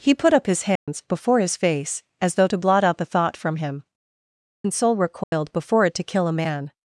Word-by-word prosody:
He 280 +1 +5
put 330 +3 +3
up 285 - +4
his 180 -3 +1
hands 185 -7 -3
before 240 +8 +2
his 180 -4 +1
face, 160 -5 -1 0.2
as 180 -2 0
though 190 +1 +4
to 195 - -1
blot 190 +1 +3
out 175 -3 +4
the 175 -1 -7
thought 170 -2 +1
from 160 -1 -4
him. 145 -2 -7 0.8
And 200 -2 -3
soul 230 -1 +2
recoiled 165 -4 -3
before 220 +7 +2
it 175 - 0
to 180 - -4
kill 185 -4 -1
a - - -2
man! 150 -3 -4
180 Hz, 225 wpm, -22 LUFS, 160-200 Hz, 0.8 s, He